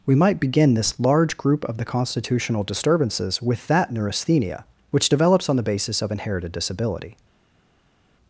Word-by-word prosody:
We 135 - +4
might 185 +7 +4
begin 140 0 +4
this 110 0 0
large 150 +6 +3
group 145 +2 0
of 115 - -6
the 115 - -5
constitutional 125 -3 -2
disturbances 105 - -1
with 120 -1 -3
that 155 -3 +2
neurasthenia 110 - -1 0.2
which 140 - +3
develops 170 +5 +3
on 145 - +1
the 125 - 0
basis 105 0 -2
of 110 - -3
inherited 100 -5 -6
disability. 95 +6 -5
120 Hz, 150 wpm, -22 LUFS, 105-145 Hz, 0.2 s, We